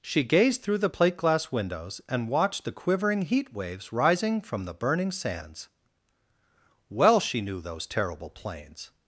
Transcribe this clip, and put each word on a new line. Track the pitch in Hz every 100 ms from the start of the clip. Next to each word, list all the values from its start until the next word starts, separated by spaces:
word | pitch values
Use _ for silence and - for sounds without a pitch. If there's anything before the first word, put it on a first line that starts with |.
She | - 160
gazed | 123 165 254 240
through | - 208
the | 202
plate | - 170 180
glass | 165 156 -
windows | 120 98 85 90 - -
and | 127 113
watched | 143 196 -
the | -
quivering | - - 185 208 208
heat | 156 254 -
waves | 107 90 92 -
rising | 113 147 180 220 220
from | - 104
the | 90
burning | 85 123 165 190
sands. | 185 110 85 78 76 - _ _ _ _ _ _ _ _ _ _ _ _
Well | 104 185 226
she | - 120
knew | 101 95
those | 82 82
terrible | - - 95 80 80
plains! | - 107 80 71 73 - _